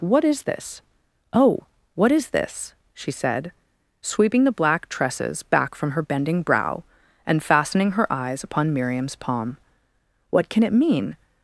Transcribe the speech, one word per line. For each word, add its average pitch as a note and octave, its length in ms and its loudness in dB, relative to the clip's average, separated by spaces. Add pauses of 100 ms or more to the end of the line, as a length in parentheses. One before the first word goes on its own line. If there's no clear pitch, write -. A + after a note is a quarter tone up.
"What A#3+ 240 2
is D4 180 0
this? - 380 -8 (500)
Oh! A#3+ 280 4 (340)
what G#3+ 180 2
is D4+ 180 0
this?" - 440 -4 (180)
she - 200 -8
said, C3+ 400 -4 (500)
sweeping A3+ 440 2
the C4+ 120 0
black D#3 320 0
tresses - 540 -4
back C3+ 320 0
from D3 160 -2
her D3+ 100 -2
bending D3+ 420 -2
brow, A2+ 440 -2 (400)
and D#3+ 180 0
fastening F#3+ 480 2
her G3+ 200 0
eyes C3 300 -4
upon D#3 300 -2
Miriam's B2+ 460 -2
palm. B2 400 -4 (720)
"What - 180 2
can G#3+ 160 2
it A3+ 80 0
mean? A3 460 2 (260)